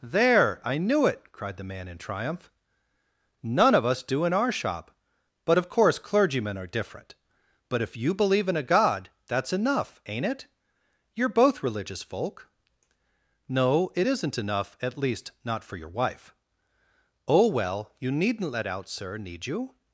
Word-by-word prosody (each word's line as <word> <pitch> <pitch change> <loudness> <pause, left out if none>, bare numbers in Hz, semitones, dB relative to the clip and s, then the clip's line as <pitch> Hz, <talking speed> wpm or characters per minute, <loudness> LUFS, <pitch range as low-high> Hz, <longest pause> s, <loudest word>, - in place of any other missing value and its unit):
"There! 220 - +5
I 130 +5 0
knew 265 - +3
it," - - -1
cried 100 -3 -9
the 95 - -11
man 95 -1 -10
in 85 -2 -14
triumph. - - -7 0.9
"None 115 +3 +6
of - - +4
us 125 +1 +1
do 135 +5 -1
in 175 - +1
our 210 +7 +3
shop; - - -5 0.5
but, 165 +1 +6
of 180 0 -5
course, 225 -2 +5
clergymen 135 - +1
are 95 - -8
different. 90 - -7 0.6
But - - 0
if - - -8
you 140 +11 -1
believe 200 -1 +3
in 185 - +1
a 155 - -1
God, 95 -6 +3 0.2
that's 130 +7 -2
enough, 250 +9 -1
ain't - - -4
it? 270 0 -4 0.7
You're 250 +3 0
both 255 +3 +5
religious 100 -7 -5
folk." - - -8 1.0
"No, 130 +7 +2
it 180 - +1
isn't 205 - -1
enough 100 -3 -3
at 125 0 -4
least, 135 -6 -3
not 115 -2 -4
for 100 - -11
your 80 -3 -13
wife." - - -4 0.9
"Oh, - - +7
well, 100 +4 -3
you 130 - -3
needn't 185 - 0
let 110 -3 -3
out, 95 0 -6
sir, 100 +1 -7
need 90 -4 -10
you? 255 +3 -6
130 Hz, 170 wpm, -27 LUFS, -, 1.0 s, Oh